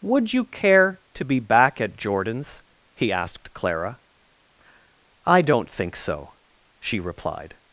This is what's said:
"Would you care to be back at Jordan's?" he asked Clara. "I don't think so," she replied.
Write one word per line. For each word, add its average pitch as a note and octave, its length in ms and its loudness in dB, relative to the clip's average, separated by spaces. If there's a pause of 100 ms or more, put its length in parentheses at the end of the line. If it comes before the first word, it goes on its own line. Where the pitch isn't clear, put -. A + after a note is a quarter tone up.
"Would A3+ 320 0
you B3+ 120 0
care F#3+ 560 2 (120)
to - 120 -8
be C3 140 0
back A#2+ 400 4
at G#2 180 -4
Jordan's?" G#2+ 640 -4 (320)
he A2 160 -2
asked F2+ 420 -6
Clara. F2+ 460 -4 (1300)
"I F3+ 160 6
don't C#3 280 0
think F2+ 260 -8
so," - 380 -8 (460)
she - 200 -6
replied. D#2+ 560 -10 (180)